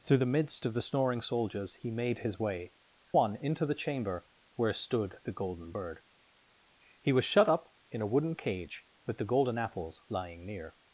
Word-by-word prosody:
Through 140 - +6
the 130 - +3
midst 145 +2 +2
of 120 - 0
the 120 - 0
snoring 130 -3 +2
soldiers 105 -5 -1
he 120 - -6
made 120 +1 -1
his 110 -6 -3
way, 95 -5 -3 0.4
on 105 - +5
into 155 +4 -1
the 150 -1 0
chamber 115 - -3 0.3
where - - +2
stood - - +2
the - - -4
Golden 85 -3 -6
Bird. - - -7 1.0
He 140 - +3
was 130 -1 +5
shut 205 +1 +7
up 165 +1 +2 0.2
in 120 - -5
a 105 - 0
wooden 145 +9 +2
cage 90 - -5 0.2
with - - -3
the - - -2
golden 125 +1 +3
apples 110 -8 -4
lying 85 -1 -6
near. 95 -5 -9
115 Hz, 185 wpm, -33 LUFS, 95-135 Hz, 1.0 s, shut